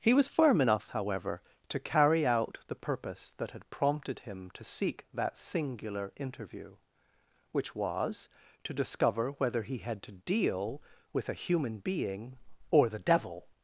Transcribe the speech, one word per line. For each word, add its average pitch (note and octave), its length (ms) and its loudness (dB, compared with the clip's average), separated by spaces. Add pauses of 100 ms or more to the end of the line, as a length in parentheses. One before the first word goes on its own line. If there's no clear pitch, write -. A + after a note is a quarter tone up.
He A#3+ 140 6
was C4+ 120 6
firm C#4 340 6
enough, A2+ 320 4
however, F#2+ 500 -2 (260)
to G3+ 100 -6
carry D#3 480 4
out A#2 320 0 (100)
the - 80 -6
purpose - 600 -6
that A#2 160 -6
had - 180 -16
prompted C#3+ 500 -2
him F#2+ 340 -10
to - 100 -14
seek - 400 -4 (100)
that A2 240 -2
singular G#2+ 800 -4
interview; G2+ 640 -8 (760)
which - 240 -2
was, G2+ 540 -2 (340)
to - 80 -8
discover B2+ 600 0
whether A#2+ 300 0
he G#2+ 180 -6
had G#2+ 240 -6
to - 80 -16
deal A2 680 -2 (300)
with - 160 -2
a G2+ 60 -4
human C3 460 -2
being, A#2+ 580 -4 (340)
or C3+ 160 8
the G#2+ 100 -4
devil! G#2 520 0 (140)